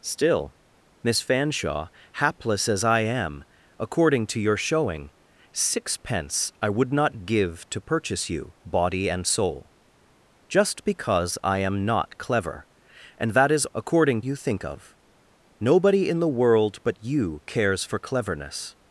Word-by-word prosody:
Still, - - 0 0.5
Miss 115 -3 +3
Fanshawe, 140 +3 -1 0.3
hapless 105 -4 0
as 100 - +1
I 115 0 +5
am, 110 - -3 0.3
according 140 -9 +2
to 115 - -3
your 105 0 +2
showing, 90 - -1 0.4
sixpence 70 - 0
I 105 - +1
would 125 +5 0
not 145 -9 0
give 95 -6 -1
to - - -5
purchase 155 - -2
you, - - -7
body 95 +2 0
and 90 0 -3
soul." - - 0 0.8
"Just 200 +3 +2
because 90 - 0
I 95 0 +1
am 100 +1 -1
not 115 +2 -1
clever, - - -3 0.5
and 115 -2 -2
that 135 +3 +6
is 155 -2 +3
according 140 -9 +2
you 135 +4 -5
think 105 -7 -4
of. 70 0 -12 0.6
Nobody 190 - +5
in 170 - 0
the 160 -6 +1
world 110 -4 +4
but - - -2
you 105 - -2
cares 95 -1 +1
for 110 - -4
cleverness." 90 - -5
115 Hz, 140 wpm, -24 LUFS, 95-140 Hz, 0.8 s, that